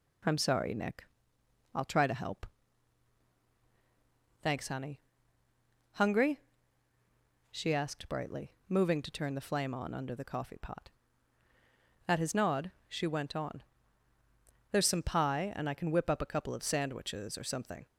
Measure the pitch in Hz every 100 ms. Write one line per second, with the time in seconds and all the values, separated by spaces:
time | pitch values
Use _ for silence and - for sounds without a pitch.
0 | _ _ - 156 - 127 - 113 - -
1 | - _ _ _ _ _ _ - - 165
2 | 139 120 - - - _ _ _ _ _
3 | _ _ _ _ _ _ _ _ _ _
4 | _ _ _ _ 156 143 - 135 139 139
5 | _ _ _ _ _ _ _ _ _ -
6 | 202 208 277 285 _ _ _ _ _ _
7 | _ _ _ _ _ - 165 147 147 -
8 | - 135 123 - - _ - 190 175 156
9 | - - 147 139 - 147 135 123 - 127
10 | 131 123 135 123 123 - - - - _
11 | _ _ _ _ _ _ _ _ _ _
12 | - 170 160 214 202 139 175 _ _ -
13 | 170 151 143 156 147 139 - _ _ _
14 | _ _ _ _ _ _ _ 202 - 175
15 | - 175 147 139 196 - 147 143 170 170
16 | 165 147 - 151 - 123 - 147 139 120
17 | - 104 104 - - 131 - - -